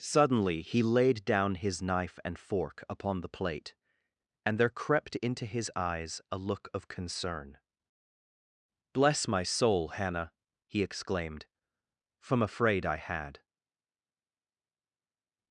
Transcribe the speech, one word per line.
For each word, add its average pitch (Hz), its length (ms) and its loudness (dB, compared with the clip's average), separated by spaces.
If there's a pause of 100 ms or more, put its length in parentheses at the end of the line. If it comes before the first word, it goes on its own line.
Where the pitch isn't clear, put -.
Suddenly 110 600 4
he - 180 2
laid 117 440 4
down 98 280 2
his 92 260 -2
knife 90 460 -2
and 87 140 -6
fork 85 500 -4
upon 98 320 -4
the - 80 -8
plate, - 460 -6 (680)
and 107 140 0
there 117 100 6
crept - 480 0
into 123 300 -2
his 110 300 -4
eyes 85 460 -4 (100)
a 101 60 -4
look 98 380 -4
of 98 120 -6
concern. 82 720 -8 (1400)
"Bless 143 340 2
my 95 160 0
soul, 90 460 2
Hannah!" 87 440 -4 (340)
he 101 160 0
exclaimed, 82 640 -6 (720)
"From 123 240 2
afraid 101 420 2
I 78 120 0
had." 76 440 -8 (2000)